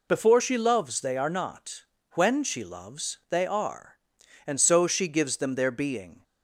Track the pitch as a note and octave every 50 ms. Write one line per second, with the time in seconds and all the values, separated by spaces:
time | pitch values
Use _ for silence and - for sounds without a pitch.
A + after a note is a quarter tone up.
0 | _ _ F3+ - - A3 A#3 B3 B3 - B3+ A#3 A3 A3+ A#3+ A3+ E3+ B2+ - -
1 | - C3 B2+ C3 C#3 D#3 F3 F#3+ E3 G2+ C#2+ - _ - - - _ _ _ _
2 | _ _ _ E3 F3 A3 B3+ D4 C#4 - - B2 G#2 F2 F2 F2 F2+ G2+ C3 D3+
3 | - - - _ _ _ E3+ F3 F#3 F3 F#3+ G#3+ G3 A#2+ - - - - _ _
4 | _ _ _ _ - _ - - _ - C#3+ B2+ - - E3+ F3 F3+ E3 - -
5 | G3 E3 C#3+ D#3 D3+ C3 A#2+ - D3 C3+ C3 C3 B2+ C3 A#2+ A2 C#3+ C#3+ C3 G#2+
6 | F#2 F2 D#2 E2+ _ _ _ _